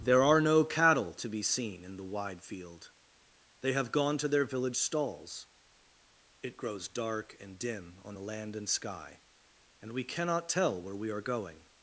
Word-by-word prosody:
There 125 +1 +7
are 155 +3 +8
no 155 0 +7
cattle 160 0 +5
to 120 - -7
be 110 -1 -5
seen 105 -9 0
in 95 +1 -13
the 95 - -11
wide 95 -2 -7
field; 85 -4 -13 0.7
they 135 0 +1
have 135 -3 -1
gone 145 0 +2
to 150 +1 0
their 145 -1 +3
village 130 -2 -2
stalls. 150 +1 -2 1.0
It - - -9
grows 105 -6 -6
dark 110 -2 -5
and 95 -1 -16
dim 95 -7 -7
on 105 +1 -13
the 100 - -12
land 105 +1 -8
and 105 -2 -8
sky, - - -3 0.6
and 110 - -12
we 125 +1 -4
cannot 170 +4 -2
tell 180 - +2
where 95 +2 -10
we 110 +2 -5
are 105 0 -4
going. 100 -10 -5
115 Hz, 185 wpm, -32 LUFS, 100-140 Hz, 1.0 s, are